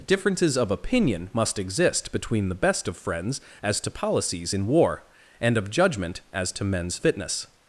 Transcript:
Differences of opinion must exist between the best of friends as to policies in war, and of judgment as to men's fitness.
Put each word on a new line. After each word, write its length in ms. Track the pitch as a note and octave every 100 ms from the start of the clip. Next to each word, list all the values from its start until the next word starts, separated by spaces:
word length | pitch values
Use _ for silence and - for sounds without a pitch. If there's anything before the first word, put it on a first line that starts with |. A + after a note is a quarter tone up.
Differences 520 | - F#3+ G#3 F#3 E3+ B2+
of 140 | G#2+
opinion 580 | G2 - B3+ E3+ F2 F2+
must 260 | A#2 G#2+ -
exist 520 | F#2 G2+ A#2+ - -
between 380 | A2 - A2+ F#2+
the 60 |
best 320 | F2+ F3 F#3 -
of 100 | F2
friends 440 | - E2 F#2+ - - -
as 180 | G#2 G#2
to 100 | -
policies 640 | - A3 D3+ - F2 E2+
in 120 | G2 G2
war, 400 | D#3 A2+ D#2+ - _ - _
and 180 | A#2 A2+
of 120 | G2
judgment 520 | A2+ F#3 A2+ F2 F2+ _
as 200 | F#2+ F#2
to 120 | -
men's 340 | G2 F#2 F2 -
fitness. 500 | E3 G#2 E2 - - _